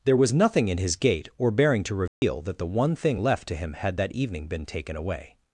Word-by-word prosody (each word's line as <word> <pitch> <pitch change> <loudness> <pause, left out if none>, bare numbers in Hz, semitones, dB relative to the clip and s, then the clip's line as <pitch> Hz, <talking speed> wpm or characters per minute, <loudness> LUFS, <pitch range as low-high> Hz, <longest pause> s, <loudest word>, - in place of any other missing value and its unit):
There 135 -1 +5
was 130 -2 +5
nothing 205 - +4
in 90 -2 -1
his 90 -2 +1
gait 90 - +1
or 120 -2 +2
bearing 140 -2 +4
to 105 - -4
reveal 95 -2 -2
that - - -7
the 85 - -4
one 120 - +1
thing 150 -4 0
left - - 0
to - - -4
him 80 -4 -7
had 90 +4 -4
that 95 -1 -1
evening 115 - -4
been 80 -3 -7
taken - - -8
away. - - -7
105 Hz, 250 wpm, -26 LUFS, 90-135 Hz, -, There